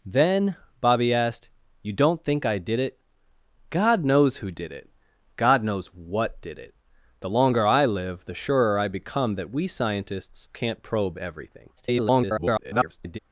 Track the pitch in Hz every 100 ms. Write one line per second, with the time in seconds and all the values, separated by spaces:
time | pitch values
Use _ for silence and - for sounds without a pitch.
0 | 98 123 165 196 196 175 _ _ 120 123
1 | 120 120 117 - - _ _ _ 104 101
2 | 147 170 - 147 123 104 87 113 131 _
3 | _ _ _ _ _ _ - 165 220 226
4 | 139 139 143 - 98 85 82 69 - _
5 | _ _ _ - 117 131 107 98 90 87
6 | 85 101 113 - 85 76 67 _ _ _
7 | _ _ 92 110 131 117 107 131 135 98
8 | 92 90 - 110 - 135 113 101 101 95
9 | - 139 123 98 85 131 185 - 113 101
10 | 98 98 - - - - 117 110 - 110
11 | 98 82 90 78 69 - - - - 123
12 | 110 127 101 - 110 110 - 107 - -
13 | 90 85 _